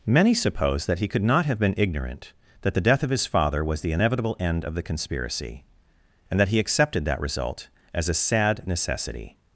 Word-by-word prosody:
Many 175 - +6
suppose 70 - 0
that 90 -1 -1
he 105 - -1
could 100 - -2
not 135 +10 +4
have 130 -7 -1
been 100 -3 +2
ignorant 75 - -3 0.3
that - - -1
the - - +1
death 135 +5 +4
of 145 - 0
his 135 -1 +1
father 75 -2 +1
was 80 0 -3
the 85 - -2
inevitable 115 +6 +1
end 85 -2 -1
of 80 - -7
the 85 - -4
conspiracy, 75 -7 -5 0.7
and 95 - 0
that 100 -1 +5
he 110 +1 +3
accepted 110 - +2
that 75 -5 -1
result - - -5 0.2
as 85 0 -2
a - - +1
sad 110 +4 +2
necessity. 90 -2 -4
95 Hz, 200 wpm, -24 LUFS, 80-115 Hz, 0.7 s, Many